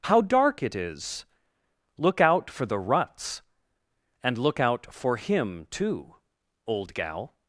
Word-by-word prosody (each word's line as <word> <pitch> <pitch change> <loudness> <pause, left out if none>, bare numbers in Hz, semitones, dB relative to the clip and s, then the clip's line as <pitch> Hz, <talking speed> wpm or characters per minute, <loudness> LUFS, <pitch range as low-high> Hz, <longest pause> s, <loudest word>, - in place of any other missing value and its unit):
How 225 +4 +7
dark 255 - +4
it 120 -5 -3
is! 85 -6 -6 0.7
Look 180 +5 +2
out 165 +3 +6
for 130 - -4
the 100 - -2
ruts 95 - -1 0.8
and 125 -2 +1
look 150 +5 +1
out 120 -2 0
for 125 -2 -1
him, 100 - -2
too, 200 +1 -4 0.5
old 100 -6 -4
gal. - - -6
125 Hz, 135 wpm, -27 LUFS, -, 0.8 s, How